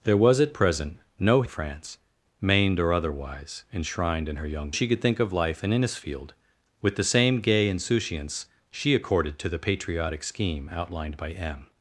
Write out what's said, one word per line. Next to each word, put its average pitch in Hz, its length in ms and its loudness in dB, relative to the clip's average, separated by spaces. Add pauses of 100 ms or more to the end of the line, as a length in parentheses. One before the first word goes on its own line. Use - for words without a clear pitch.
There 104 140 6
was 123 220 8
at 147 140 2
present 78 440 0 (220)
no 117 240 4
of 120 80 -6
France, 76 480 -10 (420)
maimed 98 400 4
or 85 140 2
otherwise, 71 800 -4
enshrined 82 560 -2
in 73 80 -6
her 76 100 -6
young 73 280 -6
she 123 160 -2
could 117 140 0
think 120 180 2
of 101 140 0
life 85 320 0
in 104 80 2
Innisfield 76 600 -4 (480)
with 101 140 0
the 101 80 0
same 123 380 4
gay 107 260 4
insouciance 92 800 -2 (260)
she 143 240 0
accorded 82 440 0
to 92 100 -6
the 80 100 -4
patriotic 82 640 -4
scheme 76 480 -4
outlined 82 460 -6
by 80 140 -8
M. 76 360 -8 (140)